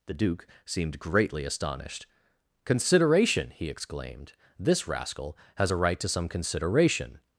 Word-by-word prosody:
The - - -7
duke 85 - -2 0.2
seemed 80 -5 -4
greatly 75 +1 +1
astonished. 70 - -6 0.6
"Consideration!" 165 - +4
he - - -8
exclaimed. 65 -3 -11 0.3
"This - - +2
rascal - - -7 0.2
has 100 -1 +1
a 95 - +1
right 90 0 +1
to 105 - -3
some 90 -2 -1
consideration! 85 0 +1
85 Hz, 130 wpm, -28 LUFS, 75-105 Hz, 0.6 s, Consideration